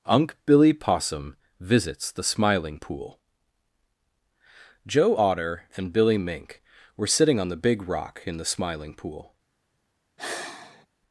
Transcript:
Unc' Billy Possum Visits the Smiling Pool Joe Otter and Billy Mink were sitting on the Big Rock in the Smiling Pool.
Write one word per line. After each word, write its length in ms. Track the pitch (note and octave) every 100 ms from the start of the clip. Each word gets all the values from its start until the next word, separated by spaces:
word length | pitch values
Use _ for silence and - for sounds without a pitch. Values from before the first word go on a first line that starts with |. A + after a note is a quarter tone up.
| -
Unc' 280 | A#2 D#3 - -
Billy 260 | C#3+ D#3
Possum 640 | D3+ - F2 - D2+ C#2+ - _ _
Visits 520 | F#2 A#2+ E2 - -
the 120 | -
Smiling 560 | - - G#2 G2 D#2+ D2+
Pool 400 | - C#2+ - - _ _ _ _ _ _ _ _ _ _ _ _ _ - - _ -
Joe 280 | C3+ G3+
Otter 500 | G3+ G2+ F2 E2+ E2+ _ -
and 160 | F#2
Billy 260 | G2+ A2 G#2+
Mink 440 | F2 D#2 D#2+ - _ _ _ -
were 120 | G#2
sitting 300 | - D#3 A#2+
on 120 | F2+
the 80 | E2+
Big 280 | A#2+ A2+ F#2
Rock 360 | E2 - - -
in 120 | E2
the 80 | D#2+
Smiling 480 | - F2 D#2 D2+
Pool. 400 | - F2+ D2+ - _ _ _ _ _ _ _ _ _ - - - - - - _ _ _